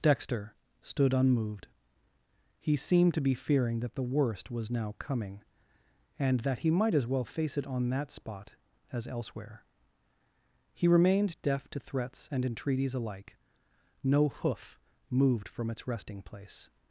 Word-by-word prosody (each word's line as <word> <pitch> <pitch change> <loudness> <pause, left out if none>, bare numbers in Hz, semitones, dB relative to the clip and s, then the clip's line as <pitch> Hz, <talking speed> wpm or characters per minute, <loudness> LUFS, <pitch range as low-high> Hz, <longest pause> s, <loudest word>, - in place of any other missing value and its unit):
Dexter 120 -8 +2 0.3
stood 135 -2 +2
unmoved. 115 -7 +2 0.9
He 150 - +2
seemed 175 +4 +5
to 160 - 0
be 135 -1 +3
fearing 120 -4 +1
that 120 -1 -5
the 130 - -3
worst 125 -5 0
was 120 -2 -5
now 110 -3 -3
coming, 105 -6 -5 0.7
and 130 -3 +2
that 130 +1 -1
he 160 - +2
might 210 +5 +3
as 140 -5 +3
well 130 +1 0
face 155 +5 -3
it 145 -2 -2
on 125 -2 -1
that 135 +3 -2
spot 105 -6 -10 0.4
as 120 -2 -4
elsewhere. 110 -2 -9 1.1
He 175 - +2
remained 180 +1 +5
deaf 140 -1 0
to 145 - -6
threats 130 -1 -5
and 130 -3 0
entreaties 130 +2 -1
alike. 105 -5 -7 0.7
No 145 +2 +5
hoof 120 - -4 0.3
moved 125 -4 +3
from 115 -1 -5
its 115 +2 -8
resting 105 -5 -6
place. 100 +2 -12
130 Hz, 150 wpm, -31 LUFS, 115-140 Hz, 1.1 s, seemed